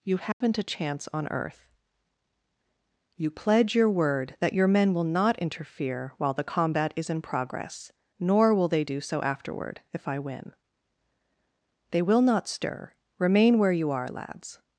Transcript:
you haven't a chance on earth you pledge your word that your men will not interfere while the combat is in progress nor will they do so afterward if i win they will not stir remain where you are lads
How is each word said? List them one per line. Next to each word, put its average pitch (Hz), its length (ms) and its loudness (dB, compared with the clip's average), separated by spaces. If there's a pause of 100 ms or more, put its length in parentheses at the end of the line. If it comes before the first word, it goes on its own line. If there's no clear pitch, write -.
you 185 140 0
haven't 220 400 -2
a 208 60 -2
chance 147 500 -6
on 151 140 -4
earth - 400 -8 (1500)
you 156 120 -2
pledge 214 460 2
your 226 140 4
word 143 500 0
that - 140 0
your 190 140 4
men 196 280 4
will 170 80 0
not 185 340 0
interfere 131 800 -6
while 139 160 0
the 147 100 -4
combat 156 520 0
is 160 120 -4
in 160 140 -2
progress - 720 -8 (280)
nor 208 360 4
will 180 120 2
they 160 160 0
do 143 200 -4
so 151 200 -4
afterward - 600 -6 (100)
if - 160 -8
i 139 100 -4
win 139 360 -10 (1400)
they 170 120 0
will 214 200 4
not 240 260 2
stir - 460 -8 (240)
remain 208 400 6
where 196 160 4
you 160 160 0
are 127 180 -4
lads - 520 -14 (180)